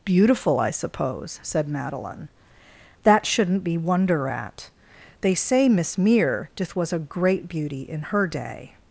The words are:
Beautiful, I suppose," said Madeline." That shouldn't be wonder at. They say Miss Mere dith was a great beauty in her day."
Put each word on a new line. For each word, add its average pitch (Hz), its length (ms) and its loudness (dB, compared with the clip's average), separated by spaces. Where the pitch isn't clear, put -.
Beautiful, 190 540 4
I 113 120 0
suppose," - 720 -6
said 151 240 -2
Madeline." 139 640 -8
That 208 220 4
shouldn't 185 380 0
be 170 140 -2
wonder 170 500 0
at. 120 440 -8
They 190 140 2
say 262 340 2
Miss 180 300 2
Mere 180 580 2
dith 185 200 -6
was 175 180 -2
a 175 60 -2
great 175 500 0
beauty 147 340 -6
in 151 200 -8
her 202 260 -2
day." 127 500 -10